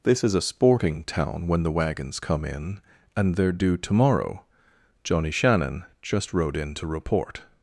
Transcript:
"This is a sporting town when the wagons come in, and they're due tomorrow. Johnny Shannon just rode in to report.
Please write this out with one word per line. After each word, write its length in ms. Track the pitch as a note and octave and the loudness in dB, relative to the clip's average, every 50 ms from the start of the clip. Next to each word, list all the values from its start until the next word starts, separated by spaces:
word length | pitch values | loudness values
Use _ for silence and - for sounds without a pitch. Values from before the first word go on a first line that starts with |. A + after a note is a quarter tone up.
| _ | _
"This 200 | A#2+ B2+ - - | 2 2 4 2
is 100 | A2+ F#2+ | 2 2
a 80 | F2+ | 2
sporting 640 | - - - _ B2+ B2+ B2+ A#2 - E2+ D2+ D#2 D#2+ | 0 -2 -2 _ 4 6 6 4 2 -2 -2 -4 -8
town 420 | - - F2 D2 - - E2 E2+ | -6 -4 -2 -2 -2 -4 -6 -2
when 160 | E2+ E2+ E2+ | 0 0 2
the 100 | E2 D#2+ | 0 0
wagons 480 | D#2 E2 D#2+ D#2 D2+ - C2+ C2+ - | 0 0 -2 -2 -4 -6 -8 -10 -10
come 280 | - - - E2 D2+ D2+ | -10 -2 -2 -2 -2 -2
in, 340 | D2 C2+ C#2+ D2+ F2 G2 - _ _ _ _ _ _ _ | -6 -6 -8 -8 -8 -10 -12 _ _ _ _ _ _ _
and 180 | A2 G2 F#2+ E2+ | 0 2 2 4
they're 160 | G2+ F#2+ F#2 | 4 2 2
due 240 | F2+ F2 F#2+ F#2 F2+ | 2 2 2 2 2
tomorrow. 680 | F2 - - G2 A2 B2+ C#3 A#2+ C#2 - G1+ - - _ _ _ _ _ _ _ _ _ _ _ _ _ | 0 0 0 2 4 4 4 4 2 0 -4 -6 -10 _ _ _ _ _ _ _ _ _ _ _ _ _
Johnny 280 | - F2+ E2 D#2+ D#2 | -2 0 0 0 -2
Shannon 520 | D#2 - - B2+ A2+ F2+ D2 C2+ C#2 E2 - - _ _ | -2 2 2 4 4 2 0 -2 -6 -10 -12 -16 _ _
just 320 | - - - G2+ - - - | -6 -4 -2 -2 -2 -2 -2
rode 220 | F2+ D#2+ D2 C#2 | 0 0 0 -2
in 180 | D2+ D2+ D2 D2 | -4 -6 -6 -8
to 120 | - - | -8 -6
report. 540 | D#2+ D#2+ D#2 - - A2+ F#2 B1+ - - - - _ _ _ | -6 -6 -6 -2 -2 -2 -2 -2 -4 -12 -18 -18 _ _ _